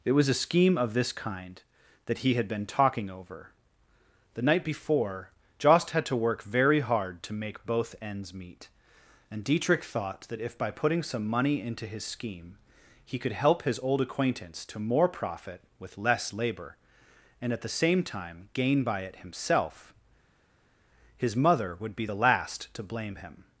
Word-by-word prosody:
It 125 - +3
was 145 0 +6
a 135 - +4
scheme 180 +6 +4
of 120 -3 0
this 125 +1 +1
kind 90 -3 -9 0.5
that 115 - -2
he 130 -1 +3
had 120 -1 0
been 105 -2 -4
talking 120 -6 +2
over, 95 -1 -15 0.8
the 115 - -7
night 155 +7 +4
before. 145 - -1 0.3
Jost 160 +4 +7
had 160 0 +1
to 130 - 0
work 115 -1 0
very 130 +8 +4
hard 105 - -1
to - - -9
make 105 -1 -8
both 115 0 -1
ends 100 -4 -9
meet, 90 -2 -15 0.6
and 105 0 -8
Dietrich 160 - +3
thought 100 -5 -5
that - - -7
if - - -7
by - - -2
putting 165 +2 0
some 110 -7 -4
money 140 +5 +2
into 115 -1 -7
his 110 -1 -8
scheme, 95 -6 -9 0.5
he 130 - -6
could 130 -2 -3
help 145 +9 +4
his 125 -5 -1
old 135 +1 +2
acquaintance 125 -10 -2
to 110 - -11
more 120 +11 +4
profit 180 - -8 0.2
with - - -15
less 120 0 +1
labor, 115 +2 -4 0.6
and 120 0 -2
at 115 - -5
the 115 - -7
same 170 +8 +3
time 90 - -10
gain 135 +1 +3
by 110 -6 -2
it 95 0 -11
himself, 90 -2 -2 1.2
his 120 -3 -2
mother 135 - +4
would 110 -1 -8
be 115 - -4
the 105 -2 -5
last - - +2
to - - -8
blame 110 -4 -8
him. - - -16
115 Hz, 175 wpm, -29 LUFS, 100-140 Hz, 1.2 s, Jost